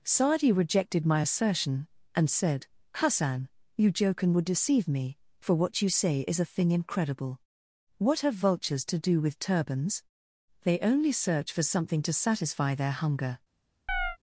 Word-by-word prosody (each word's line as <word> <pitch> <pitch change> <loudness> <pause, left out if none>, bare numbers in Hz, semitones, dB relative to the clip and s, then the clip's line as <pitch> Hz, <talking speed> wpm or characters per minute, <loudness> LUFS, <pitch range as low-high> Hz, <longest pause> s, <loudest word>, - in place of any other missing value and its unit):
Saadi 280 +1 +4
rejected 185 -2 +1
my 155 -1 +3
assertion, 150 -4 0 0.3
and 160 -3 +3
said, 150 -8 0 0.3
"Hassan, 140 - 0 0.3
you 215 -2 +4
joke, 190 +1 0
and 175 -1 +4
would 175 -1 +2
deceive 185 - +2
me; 135 -1 -3 0.2
for 185 - +2
what 175 +4 0
you 200 - +2
say 155 -7 +2
is 170 - -1
a 175 - +2
thing 175 +1 0
incredible. 140 -7 -3 0.6
What 285 +10 +2
have 290 -4 0
vultures 175 -9 0
to 175 - -2
do 170 +1 +2
with 155 -1 -2
turbans? 165 0 -1 0.6
They 175 -2 +2
only 280 - +2
search 170 - -1
for 165 - -2
something 165 -1 0
to 165 - -1
satisfy 155 -8 0
their 140 0 -2
hunger. 135 -3 -3
170 Hz, 155 wpm, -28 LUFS, 145-195 Hz, 0.6 s, Saadi